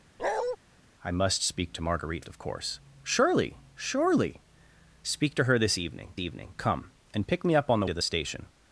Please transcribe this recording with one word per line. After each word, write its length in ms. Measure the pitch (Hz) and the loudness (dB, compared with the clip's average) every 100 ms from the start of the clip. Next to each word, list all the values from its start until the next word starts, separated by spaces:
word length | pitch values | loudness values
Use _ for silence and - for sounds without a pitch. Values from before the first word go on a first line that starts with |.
| _ - 480 440 494 494 - - - _ | _ -4 -2 0 -2 -4 -10 -20 -20 _
I 80 | 95 | -4
must 320 | 90 95 - | 2 2 2
speak 300 | - - 87 | -2 -2 -6
to 80 | - | -4
Marguerite 440 | 82 82 73 85 - | -2 -2 -2 -6 -8
of 120 | - | -12
course!'' 400 | - - - - - - | -10 -8 -8 -12 -16 -14
Surely! 540 | - - 311 320 78 - - | -2 2 4 4 0 -4 -20
surely! 680 | - - 262 349 311 90 - - - - - - - | -10 -4 2 4 4 2 -4 -20 -20 -20 -20 -20 -12
Speak 320 | - - 147 | -8 -2 0
to 80 | - | 2
her 160 | 131 123 | 4 4
this 180 | 107 - | 4 2
evening 380 | 85 - - - | -2 -8 -12 -6
evening. 380 | 87 - - - | -6 -6 -14 -4
Come, 340 | 120 76 - _ _ | 0 -2 -4 _ _
and 140 | 113 101 | -4 0
pick 160 | 180 | 0
me 120 | 180 156 | 4 2
up 140 | - | 4
on 100 | 113 | 2
the 80 | |
to 80 | 92 | 2
the 100 | 82 | 0
station. 460 | - 85 73 - - _ _ | -2 -2 -4 -8 -12 _ _